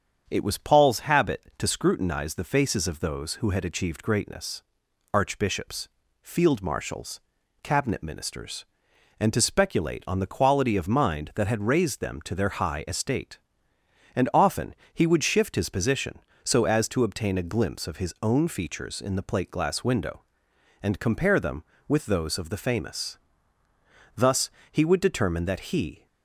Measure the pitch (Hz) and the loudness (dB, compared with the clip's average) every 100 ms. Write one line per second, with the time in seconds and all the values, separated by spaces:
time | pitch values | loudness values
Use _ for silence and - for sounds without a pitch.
0 | _ _ _ 95 104 - - 147 143 113 | _ _ _ -4 -2 -6 4 6 6 2
1 | - 147 95 - - - 104 - 214 - | 0 0 2 -4 -10 -6 -6 0 0 0
2 | 90 71 78 - 90 135 139 107 92 80 | -2 -2 -6 -8 -2 0 0 0 -2 -4
3 | 85 69 76 - 104 98 87 - 90 78 | -4 -4 -8 -4 -2 0 -2 -4 -4 -4
4 | - 104 - - - - _ _ _ _ | -2 -2 -2 -10 -12 -12 _ _ _ _
5 | _ 104 92 - 98 - - - - _ | _ 0 0 -2 -2 -2 -8 -12 -12 _
6 | _ _ - - 170 120 90 64 - 53 | _ _ -6 2 4 2 -2 -4 -6 -10
7 | 62 - _ _ _ _ - 143 135 90 | -12 -16 _ _ _ _ 0 0 0 -4
8 | 80 53 - 60 - - - _ _ _ | -6 -10 -10 -10 -12 -14 -16 _ _ _
9 | _ _ 110 123 - - 190 107 73 60 | _ _ 0 2 0 2 2 0 -2 -6
10 | - 95 95 - 135 143 127 101 85 127 | -4 -4 -4 2 2 4 2 0 0 0
11 | 120 76 76 - 101 113 104 156 165 - | 0 -2 -6 -4 -2 -2 0 0 0 -4
12 | 60 67 - 87 98 - 90 76 - - | -8 -8 -8 -2 -2 0 -4 -4 -6 -6
13 | - 117 - - _ _ _ _ _ _ | -4 -4 -6 -20 _ _ _ _ _ _
14 | _ - 127 151 190 - 55 - _ - | _ 0 2 4 4 2 -8 -12 _ 6
15 | 165 165 - - - - 85 - 110 139 | 8 8 6 2 2 0 -2 0 0 0
16 | - - _ _ - 127 110 110 110 131 | -2 -10 _ _ 2 4 6 4 2 0
17 | 113 - 104 92 85 107 92 - - 80 | 0 0 -2 -2 0 0 0 -2 -10 -6
18 | 90 - 110 127 165 - 82 - 57 - | -6 -2 2 2 2 -2 -6 -6 -10 -8
19 | - 95 - 104 87 87 76 - 117 123 | -4 -4 -2 -4 -4 -4 -2 -2 0 0
20 | 76 - _ _ _ _ _ _ 101 98 | -2 -10 _ _ _ _ _ _ -4 0
21 | 120 107 190 185 85 67 - _ - 147 | -2 0 2 2 0 -6 -12 _ -2 -2
22 | - 92 80 - 82 101 - 117 60 - | 0 -2 0 -6 -6 -6 -2 -2 -4 -8
23 | - - _ _ _ _ _ _ _ _ | -10 -12 _ _ _ _ _ _ _ _
24 | - - 127 131 - _ - - 160 185 | -20 2 2 2 -4 _ -4 0 4 4
25 | 190 - 95 82 87 92 - 175 80 - | 4 2 0 0 -2 -4 -2 -4 -4 -8
26 | _ _ | _ _